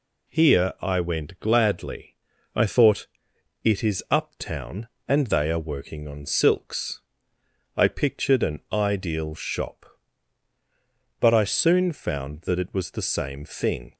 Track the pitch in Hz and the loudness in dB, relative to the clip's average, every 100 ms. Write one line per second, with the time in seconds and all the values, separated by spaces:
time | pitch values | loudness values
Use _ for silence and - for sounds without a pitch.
0 | _ _ _ - 160 92 90 - 92 92 | _ _ _ 2 6 6 2 -2 -2 -2
1 | 87 82 76 90 107 117 110 95 71 60 | 0 -2 -4 -6 0 2 2 -2 -6 -10
2 | - _ _ _ _ - 107 - 113 104 | -14 _ _ _ _ -2 0 6 6 4
3 | - _ _ _ _ _ 113 104 110 95 | -8 _ _ _ _ _ 0 2 0 -2
4 | - 151 - _ - 78 58 87 113 _ | 0 -2 -2 _ -8 -6 -6 -10 -12 _
5 | - 147 120 82 76 82 78 69 - 76 | -2 0 2 0 2 -2 -2 -8 -8 -10
6 | 76 71 73 - 143 - _ - - - | -8 -10 -6 2 2 2 _ -10 -10 -14
7 | _ _ _ _ _ _ _ - 98 - | _ _ _ _ _ _ _ 0 0 2
8 | 139 - - 127 95 76 _ 107 101 101 | -4 -2 0 2 2 -4 _ -2 0 -2
9 | 87 80 78 78 - - 67 - - _ | -2 -4 -4 -6 -8 -6 -6 -8 -20 _
10 | _ _ _ _ _ _ _ _ _ _ | _ _ _ _ _ _ _ _ _ _
11 | _ _ 117 113 104 - 165 180 180 156 | _ _ 4 4 2 0 2 2 0 -2
12 | - 73 69 76 - 90 90 98 - - | -4 -4 -6 -8 -4 -2 -2 -4 -4 -6
13 | - - 69 69 76 - 113 69 60 | -4 -4 -4 -8 -12 -4 -4 -4 -8